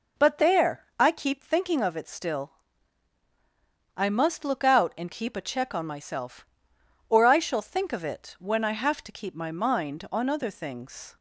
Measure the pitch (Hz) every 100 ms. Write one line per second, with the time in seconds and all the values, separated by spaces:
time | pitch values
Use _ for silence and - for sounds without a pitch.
0 | _ _ 294 294 320 381 190 110 _ -
1 | 269 320 277 269 _ 330 359 311 196 160
2 | - - 175 147 139 _ _ _ _ _
3 | _ _ _ _ _ _ _ _ _ -
4 | 202 208 311 - 285 262 262 262 170 -
5 | 170 - 233 196 - 262 254 185 160 147
6 | - 147 123 - _ _ _ _ _ _
7 | _ 220 240 311 - 233 - 370 381 202
8 | 160 - - - 185 220 220 214 262 294
9 | - - 196 165 165 165 233 233 147 151
10 | 196 208 254 302 226 - 151 123 131 -
11 | - _